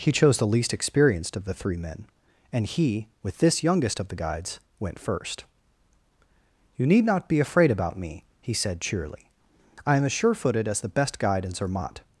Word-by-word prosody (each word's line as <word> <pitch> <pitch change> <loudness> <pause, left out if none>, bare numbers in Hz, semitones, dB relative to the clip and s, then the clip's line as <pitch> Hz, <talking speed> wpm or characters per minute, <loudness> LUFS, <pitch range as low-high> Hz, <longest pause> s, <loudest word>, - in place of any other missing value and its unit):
He 155 - +3
chose 145 -2 +5
the 115 - +2
least 115 +2 +1
experienced 135 - +2
of 95 - -7
the 95 - -5
three 95 -2 -5
men, 80 -2 -11 0.4
and 120 -4 -1
he, 110 -6 -1
with 95 -3 -7
this 165 0 +4
youngest 170 -4 +1
of 100 - -5
the 90 - -10
guides, 85 +1 -6 0.2
went - - -7
first.'" - - -6 1.3
You 125 - +1
need 220 +8 +7
not 195 -6 +1
be 155 - +3
afraid 160 +3 +5
about 95 -4 -2
me," 85 +1 -11
he 115 - -5
said 90 -4 -2
cheerily." - - -6 0.6
I 145 -1 +4
am 140 - +2
as 135 - 0
sure 230 +1 +3
footed 120 - -1
as 105 -1 -1
the - - -6
best 140 -1 -1
guide 100 -4 0
in 90 - -7
Zermatt.' 95 0 -6
110 Hz, 195 wpm, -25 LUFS, 95-145 Hz, 1.3 s, need